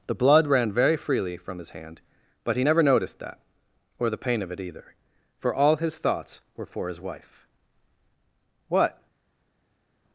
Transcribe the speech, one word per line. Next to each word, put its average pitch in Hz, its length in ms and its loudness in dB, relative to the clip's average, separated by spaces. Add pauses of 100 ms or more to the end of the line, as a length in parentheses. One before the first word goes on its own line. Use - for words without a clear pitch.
The 117 80 -2
blood 147 320 6
ran 123 240 2
very 131 260 2
freely 98 400 -2
from 92 200 -10
his 87 140 -12
hand 80 300 -14 (420)
but 120 140 -2
he 127 80 0
never 156 180 2
noticed 131 380 2
that - 200 -12 (600)
or 120 100 0
the 107 80 -2
pain 120 240 -2
of 90 80 -6
it 87 120 -8
either, 85 340 -12 (440)
for 123 140 -2
all 147 220 4
his 160 220 -6
thoughts 95 420 -4 (160)
were 107 100 -8
for 95 220 -6
his 87 140 -8
wife. 85 460 -12 (1200)
"What 170 320 0 (1120)